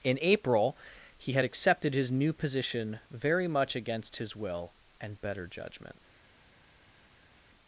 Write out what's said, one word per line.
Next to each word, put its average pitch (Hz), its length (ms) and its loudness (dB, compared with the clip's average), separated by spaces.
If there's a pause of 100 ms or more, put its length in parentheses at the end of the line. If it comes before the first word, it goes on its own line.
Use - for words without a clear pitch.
In 131 180 2
April 135 560 4 (400)
he - 160 -4
had 131 140 4
accepted 156 500 2
his 131 180 2
new 143 220 2
position 123 640 -2 (100)
very 160 380 0
much 139 280 0
against 113 420 -4
his 110 180 -6
will 87 380 -6 (260)
and 101 220 -12
better 98 260 -6
judgment. - 480 -12 (1700)